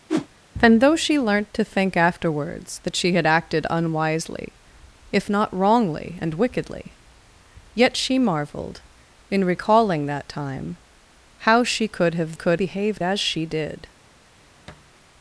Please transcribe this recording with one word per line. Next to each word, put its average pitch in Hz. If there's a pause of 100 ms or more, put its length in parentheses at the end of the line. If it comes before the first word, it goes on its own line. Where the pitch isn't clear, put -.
(640)
And 226
though 285
she 311
learnt 208
to 220
think 190
afterwards 170
that 180
she 175
had 165
acted 160
unwisely, 160 (580)
if 196
not 208
wrongly 190
and 160
wickedly, - (800)
yet 240
she -
marvelled, 170 (480)
in 196
recalling 180
that 143
time, 143 (640)
how 233
she 226
could 170
have 160
could 170
behaved 196
as 190
she -
did. 156 (1300)